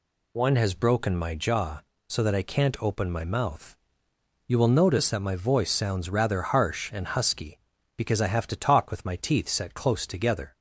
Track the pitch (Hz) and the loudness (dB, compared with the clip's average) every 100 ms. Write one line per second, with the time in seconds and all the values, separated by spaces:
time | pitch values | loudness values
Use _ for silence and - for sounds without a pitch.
0 | _ _ _ 117 127 131 107 90 117 123 | _ _ _ 0 2 4 2 2 2 2
1 | 107 90 82 80 - 113 82 76 _ _ | 2 0 -2 -4 -2 0 -2 -8 _ _
2 | _ - 107 98 - - 139 - 107 - | _ -2 0 0 -2 0 0 0 -4 -2
3 | 95 85 82 113 107 80 - _ _ _ | -4 -2 -4 -2 -4 -6 -18 _ _ _
4 | _ _ _ _ - 120 117 131 185 123 | _ _ _ _ -2 2 4 6 4 4
5 | - 104 98 95 101 131 101 - 101 95 | 0 -2 -4 -2 0 0 2 -2 -2 -2
6 | 87 101 110 95 - 139 90 - - 101 | -2 0 0 0 0 2 2 -2 -8 -8
7 | 92 - - - 76 - _ _ _ - | -4 -2 -2 -2 -10 -14 _ _ _ -8
8 | 113 107 101 113 - - - 139 - - | -2 0 2 0 -2 -4 4 2 2 -8
9 | 95 90 - 139 - - 87 - 135 107 | -6 -6 -2 -2 0 -4 -6 -4 -2 -2
10 | - 92 117 85 67 _ | -4 -2 -2 -2 -8 _